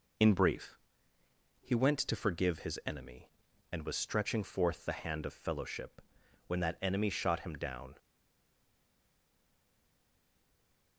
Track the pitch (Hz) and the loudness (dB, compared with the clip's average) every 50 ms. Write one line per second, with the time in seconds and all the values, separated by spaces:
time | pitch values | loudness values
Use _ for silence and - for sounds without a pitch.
0 | _ _ _ _ 107 110 98 92 95 82 65 - - - - _ _ _ _ _ | _ _ _ _ 6 6 8 8 6 4 4 0 -8 -16 -18 _ _ _ _ _
1 | _ _ _ _ _ _ _ _ _ _ _ _ _ - 127 117 127 143 151 - | _ _ _ _ _ _ _ _ _ _ _ _ _ -2 0 2 4 2 2 0
2 | - - - - - 104 85 - 95 90 85 82 - 87 78 - _ - 78 69 | -2 -2 -4 0 0 0 2 4 2 2 2 0 -4 -6 -6 -4 _ -6 -8 -8
3 | 65 64 62 - - _ _ _ _ _ _ _ _ _ - 85 76 78 - - | -10 -12 -16 -16 -18 _ _ _ _ _ _ _ _ _ -8 -4 -4 -4 -4 -4
4 | - - - 107 104 - - 113 98 - - 101 90 87 87 - - - 80 - | -6 -2 -2 -2 0 0 -2 -2 -2 -2 0 2 2 2 2 0 -6 -6 -6 -4
5 | - 80 78 78 76 76 - - - 87 80 71 67 - - - - - _ - | -4 -4 -4 -4 -4 -6 -8 -6 -4 -4 -4 -4 -4 -6 -8 -8 -10 -12 _ -20
6 | - _ _ - _ _ - _ _ _ 90 90 87 82 85 _ 95 95 95 98 | -20 _ _ -20 _ _ -20 _ _ _ -2 0 0 0 -2 _ -2 -2 0 0
7 | 107 104 - - - 92 85 - - 87 78 73 73 69 64 62 67 65 - - | 0 -2 -2 -2 0 0 0 0 -4 -10 -8 -6 -6 -6 -6 -8 -12 -14 -16 -20
8 | _ _ _ _ _ _ _ _ _ _ _ _ _ _ _ _ _ _ _ _ | _ _ _ _ _ _ _ _ _ _ _ _ _ _ _ _ _ _ _ _
9 | _ _ _ _ _ _ _ _ _ _ _ _ _ _ _ _ _ _ _ _ | _ _ _ _ _ _ _ _ _ _ _ _ _ _ _ _ _ _ _ _
10 | _ _ _ _ _ _ _ _ _ _ _ _ _ _ _ _ _ _ _ | _ _ _ _ _ _ _ _ _ _ _ _ _ _ _ _ _ _ _